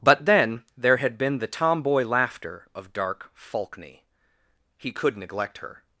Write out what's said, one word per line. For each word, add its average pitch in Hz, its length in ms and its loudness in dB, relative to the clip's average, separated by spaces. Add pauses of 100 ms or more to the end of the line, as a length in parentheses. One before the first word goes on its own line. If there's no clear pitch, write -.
But 143 220 6
then 127 380 4 (120)
there 127 220 4
had 127 200 -2
been 135 200 0
the 113 100 -4
tomboy 143 560 0
laughter 117 720 -4
of 95 200 -16
dark 98 420 -6
Falkny, 90 680 -10 (720)
he 127 140 -8
could 135 240 -2
neglect 98 440 -8
her. - 240 -16 (160)